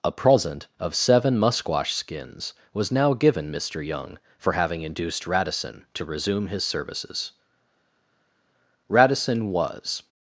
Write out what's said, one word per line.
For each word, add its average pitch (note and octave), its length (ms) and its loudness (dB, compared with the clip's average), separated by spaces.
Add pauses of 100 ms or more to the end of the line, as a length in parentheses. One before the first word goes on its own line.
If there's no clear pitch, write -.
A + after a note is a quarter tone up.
A - 80 0
present F2+ 540 4 (140)
of E2+ 160 -6
seven B2 420 4
musquash G#2 560 0
skins - 600 -10 (180)
was G#2 180 -2
now C#3 220 4
given G#2+ 380 2
Mister D2+ 320 -8
Young D2 340 -8 (220)
for F#2 140 0
having E2+ 280 -2
induced E2 460 -6
Radisson E2+ 680 -4
to - 100 -8
resume F#2 440 -2
his F#2+ 160 -6
services. - 720 -8 (1600)
Radisson A2+ 600 4
was - 540 -4 (220)